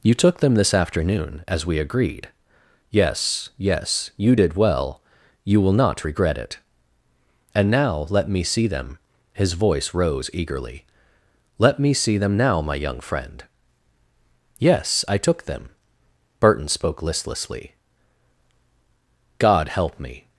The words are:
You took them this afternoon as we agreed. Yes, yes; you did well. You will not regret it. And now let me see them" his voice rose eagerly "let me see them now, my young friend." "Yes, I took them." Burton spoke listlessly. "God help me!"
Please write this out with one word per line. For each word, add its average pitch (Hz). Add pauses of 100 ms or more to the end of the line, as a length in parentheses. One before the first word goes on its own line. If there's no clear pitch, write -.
You 113
took 175
them 131
this 104
afternoon 85
as 82
we 85
agreed. 78 (600)
Yes, -
yes; -
you 113
did 90
well. 69 (440)
You 101
will 95
not 107
regret 78
it. - (960)
And 101
now 107
let 95
me 92
see 113
them" 73 (360)
his 92
voice 85
rose 82
eagerly 67 (760)
"let 123
me 143
see 110
them 101
now, 110
my 76
young 69
friend." - (1120)
"Yes, -
I 101
took -
them." 67 (720)
Burton 80
spoke -
listlessly. - (1600)
"God 87
help 82
me!" 62 (140)